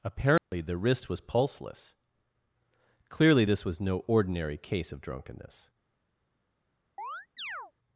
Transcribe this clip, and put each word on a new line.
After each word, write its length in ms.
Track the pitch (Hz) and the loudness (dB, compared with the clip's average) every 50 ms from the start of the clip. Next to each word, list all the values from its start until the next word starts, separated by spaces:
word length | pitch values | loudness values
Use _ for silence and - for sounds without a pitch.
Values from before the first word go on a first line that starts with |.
| - | -8
Apparently 580 | 117 - - 120 139 151 170 _ _ 92 87 | -8 -8 0 2 4 4 4 _ _ -6 -6
the 160 | 80 85 87 | -4 -4 -4
wrist 320 | 87 95 120 127 - - - | 0 2 2 2 2 -2 -6
was 120 | 90 85 | -8 -8
pulseless. 720 | _ - - 117 135 139 - - - 50 - - - - _ _ _ _ _ _ _ _ _ _ _ _ _ _ _ _ _ _ _ _ _ _ _ _ | _ -2 0 0 0 0 -4 -10 -14 -16 -16 -16 -20 -20 _ _ _ _ _ _ _ _ _ _ _ _ _ _ _ _ _ _ _ _ _ _ _ _
Clearly 360 | - - 156 160 156 127 110 | 0 4 6 8 8 8 6
this 220 | 101 104 - - | 4 2 0 0
was 140 | 98 85 - | -6 -4 -2
no 200 | 101 95 92 92 | -2 -2 -2 -2
ordinary 580 | - - 113 110 101 92 90 85 80 76 73 | 0 2 2 4 4 2 -2 -4 -4 -4 -6
case 340 | - - - 110 90 78 - | -8 -6 -4 -4 -4 -4 -6
of 100 | - 71 | -10 -12
drunkenness. 680 | - - 65 67 - - 60 - - - - - - _ _ _ _ _ _ _ _ _ _ _ _ _ _ _ _ _ _ _ _ _ _ _ _ _ _ - 855 508 - 784 - _ _ 1077 1077 1077 - 605 440 - _ _ _ _ _ | -10 -10 -10 -10 -10 -14 -16 -16 -18 -18 -20 -20 -20 _ _ _ _ _ _ _ _ _ _ _ _ _ _ _ _ _ _ _ _ _ _ _ _ _ _ -12 -12 -10 -10 -12 -16 _ _ -14 -12 -10 -10 -12 -12 -16 _ _ _ _ _